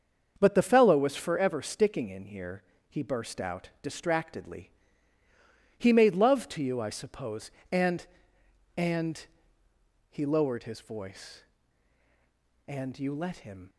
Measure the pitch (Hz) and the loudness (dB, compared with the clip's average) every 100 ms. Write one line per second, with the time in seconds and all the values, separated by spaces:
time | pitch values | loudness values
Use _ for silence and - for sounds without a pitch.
0 | _ _ _ _ 196 202 - 254 233 147 | _ _ _ _ 4 4 6 8 8 6
1 | 139 - - 170 190 156 - - 208 180 | 2 -2 -4 0 0 -2 -8 0 0 0
2 | 107 95 98 101 90 95 _ _ _ 151 | -8 -10 -12 -10 -10 -12 _ _ _ -10
3 | 120 127 113 - 92 90 - _ 147 - | -6 -6 -6 -8 -6 -8 -12 _ -12 -8
4 | 175 160 - - 90 87 92 _ _ _ | -2 -2 -4 -14 -12 -16 -16 _ _ _
5 | _ _ _ _ _ _ _ _ 240 233 | _ _ _ _ _ _ _ _ 4 6
6 | 220 175 233 269 - - 131 127 107 - | 6 6 4 4 -2 -6 -4 -2 -4 -8
7 | 135 - 127 107 - _ _ 180 180 175 | -14 -10 -8 -8 -12 _ _ 0 0 -2
8 | - _ _ _ _ _ _ - 175 170 | -10 _ _ _ _ _ _ -4 -2 -2
9 | 165 156 - _ _ _ _ _ _ _ | -4 -8 -16 _ _ _ _ _ _ _
10 | _ - 143 156 143 117 - 110 - 110 | _ -6 -2 0 0 -4 -8 -14 -12 -12
11 | 95 95 - - _ _ _ _ _ _ | -12 -14 -20 -20 _ _ _ _ _ _
12 | _ _ _ _ _ _ - 139 131 131 | _ _ _ _ _ _ -12 -10 -10 -8
13 | 139 143 180 170 110 95 90 | -8 -6 -8 -10 -16 -16 -18